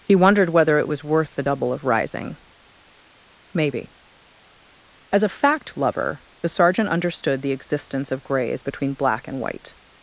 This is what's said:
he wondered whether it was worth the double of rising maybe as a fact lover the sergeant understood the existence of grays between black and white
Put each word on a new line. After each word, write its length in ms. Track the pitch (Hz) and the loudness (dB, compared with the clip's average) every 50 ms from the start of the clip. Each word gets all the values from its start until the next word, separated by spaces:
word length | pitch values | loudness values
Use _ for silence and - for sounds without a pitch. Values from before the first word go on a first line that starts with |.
| _ | _
he 120 | - 202 | 4 6
wondered 340 | 180 180 190 208 202 190 170 | 6 8 6 6 6 2 4
whether 280 | 165 170 160 160 151 | 4 4 4 6 4
it 100 | 151 123 | 2 2
was 160 | 151 151 143 - | 0 -4 -6 -2
worth 320 | 147 156 160 156 - - | 0 0 0 0 -2 -6
the 80 | - | -4
double 320 | 135 139 139 135 135 123 | -2 -2 -2 -2 -2 -4
of 120 | 123 - 143 | -4 -2 0
rising 520 | 131 113 110 73 - - - - - 156 - - - _ _ _ _ _ _ _ - - _ _ _ _ _ _ _ - _ _ _ | 0 0 0 0 -4 -6 -8 -8 -10 -12 -14 -18 -20 _ _ _ _ _ _ _ -20 -20 _ _ _ _ _ _ _ -20 _ _ _
maybe 380 | - 170 156 143 - 120 - - _ _ _ _ _ _ _ _ _ _ _ _ _ _ _ _ _ _ _ _ _ _ _ _ | -2 -2 -2 0 -2 -6 -10 -12 _ _ _ _ _ _ _ _ _ _ _ _ _ _ _ _ _ _ _ _ _ _ _ _
as 120 | - 202 | 0 0
a 60 | 214 196 | 0 0
fact 480 | - - - 277 302 294 - - - | 0 0 2 2 2 0 -6 -12 -6
lover 440 | - 143 117 - - - 71 - 147 - _ _ _ | -2 -2 -2 0 -2 -4 -4 -4 -6 -14 _ _ _
the 80 | - 170 | -6 -6
sergeant 400 | - - 175 175 185 - 214 190 | 2 2 2 4 4 2 0 0
understood 540 | 160 170 170 175 - - - 156 139 131 | -2 -2 -2 -4 -6 -4 -2 -2 -2 -2
the 80 | 135 139 | -2 -4
existence 600 | 135 135 - - 151 147 - - - 135 135 - | -4 -4 -4 -6 -6 -6 -4 -6 -6 -6 -4 -4
of 120 | 139 131 | -6 -8
grays 400 | - - 139 131 123 113 127 131 | -4 -4 -2 -2 0 -2 -4 -6
between 300 | - 139 - - 143 135 | -6 -8 -6 -4 -6 -6
black 340 | 139 - 143 131 110 113 - | -4 0 0 0 0 -2 -6
and 140 | - 139 131 | -10 -8 -6
white 340 | 117 50 50 - - - - - - - - - | -6 -6 -8 -10 -14 -20 -20 -20 -20 -20 -20 -20